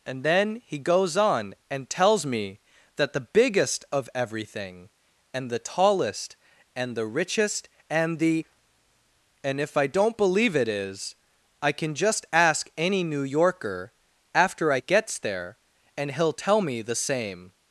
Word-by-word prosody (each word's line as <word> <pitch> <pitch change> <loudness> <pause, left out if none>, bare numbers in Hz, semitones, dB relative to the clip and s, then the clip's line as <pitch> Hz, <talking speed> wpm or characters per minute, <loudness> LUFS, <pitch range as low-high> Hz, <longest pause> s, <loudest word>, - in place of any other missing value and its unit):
And 130 0 -9
then 200 +8 +2
he 150 - -8
goes 175 +4 +2
on 195 - +2 0.2
and 135 -3 -7
tells 195 0 +4
me 105 -6 -5 0.4
that - - 0
the 140 -5 -5
biggest 225 - +3
of 140 -1 -2
everything 105 -6 -7 0.4
and 130 -1 -6
the 120 -1 -3
tallest 195 +2 +1 0.4
and 125 -1 -5
the 115 -1 -3
richest 195 - -1 0.2
and 160 +1 0
the 160 -1 +2 1.0
and 135 0 -2
if 150 0 -4
I 145 -2 +3
don't 205 - +1
believe 205 +4 +3
it - - +2
is, 100 -2 -5 0.5
I 145 - +4
can 155 0 -5
just 215 +7 +1
ask 160 -1 +5
any 180 +4 +1
New 145 -4 -3
Yorker 145 - 0 0.4
after - - +4
I - - +2
gets - - +2
there 90 -2 -6 0.4
and 145 0 -4
he'll 160 +1 +1
tell 205 +7 +2
me 125 - -4
the 115 +2 -5
same. 100 -8 -3
150 Hz, 155 wpm, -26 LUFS, 115-185 Hz, 1.0 s, ask